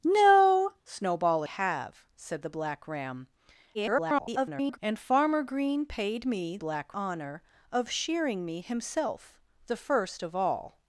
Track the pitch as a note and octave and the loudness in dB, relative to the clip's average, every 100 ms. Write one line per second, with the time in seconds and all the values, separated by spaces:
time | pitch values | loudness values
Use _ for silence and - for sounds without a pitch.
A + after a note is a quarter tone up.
0 | D#4+ G#4 G4+ G4 F#4+ F#4+ G4 _ - - | 4 6 10 10 8 6 2 _ -18 -4
1 | F#3+ F3 F3 D#3+ D3+ - F#3+ D3+ A2 - | -2 2 2 2 0 -2 -2 -2 -6 -12
2 | _ _ - D#3 D#3 D#3+ D#3 D3 - D3+ | _ _ -8 -8 -6 -4 -6 -6 -8 -8
3 | C3 B2+ B2+ _ _ - _ G#3+ G#3 B3 | -6 -10 -14 _ _ -20 _ -6 0 0
4 | D#4+ C#4+ - A#3+ C4 D3+ C#4 C4 G#3+ G#3+ | 2 0 0 -2 -2 -2 -4 -4 -6 -6
5 | - C4 D#4 D#4 C4 C4+ C#4 C#4+ D4 - | 2 2 4 0 -2 -2 -2 -2 -4 -4
6 | G3+ A#3 B3+ G#3 E3 G3 D#3+ D3+ - G3+ | -4 -2 -2 -2 -4 -6 -6 -6 -6 -6
7 | G3 E3+ C#3+ D3+ _ _ _ B3 A#3+ - | -6 -6 -8 -12 _ _ _ -4 -2 -6
8 | - E4 D4+ F#3+ F3 E3 F3+ A#3+ - - | -2 -2 0 -2 -4 -8 -6 -6 -4 -4
9 | C4+ - - _ _ _ - A3+ - C4+ | -4 -6 -14 _ _ _ -8 -8 0 0
10 | F#3 - F3 F3+ F#3 B2 - _ | 0 -6 -6 -2 0 -2 -6 _